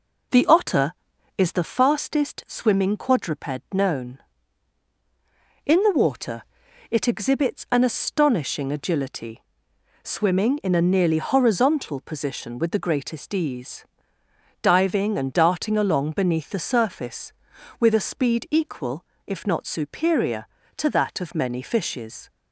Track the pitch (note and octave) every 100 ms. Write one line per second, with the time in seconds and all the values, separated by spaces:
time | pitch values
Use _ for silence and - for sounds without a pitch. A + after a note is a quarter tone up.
0 | _ _ _ B3 - F4 - D3+ C3+ -
1 | _ _ _ - F3+ - F3 - C4 D4+
2 | - D4 C#4+ - - - A3+ G3 F#3+ G#3
3 | - B3+ - D3+ - C3 _ F#3 G3 C#3
4 | B2 C3 _ _ _ _ _ _ _ _
5 | _ _ _ _ _ _ - E4+ G#4 E4+
6 | E3+ B2+ - A#2+ - _ _ - - A#3
7 | - G3 G3+ C4+ C#4+ - - B3 B3 -
8 | - - D4 G3+ C#3 - C3+ C#3+ - D#3+
9 | C3+ - A#2 A2+ _ _ _ _ _ _
10 | - - G3+ F#3 A3 C#4+ F#3+ F3 F3 F#3
11 | E3+ D#3+ - C4+ B3 F#3 C4 D#4 - C#3
12 | - D3 C#3 - - A#2+ E3 G3 F3 D3
13 | - D3+ - G3+ D#3 B2 B2+ - _ _
14 | _ _ _ _ _ _ - F3+ F#3+ G3
15 | G#3 G3 C3+ F3+ E3 F3+ - G#3+ G3+ D3
16 | D3 D#3+ F#3 D#3+ - F#3 - B3 A3 -
17 | A#2+ - - _ _ - - - A#3 G#3+
18 | - - B3 A3+ - D#4+ D4+ - B2 D3
19 | _ _ - G3 G#3 E3+ - - D3 -
20 | E4 D#4 D#3 A2 - _ _ - D4 E3+
21 | C3+ - F3+ E3 B2+ B2 - A3+ - C3
22 | A2+ - - _ _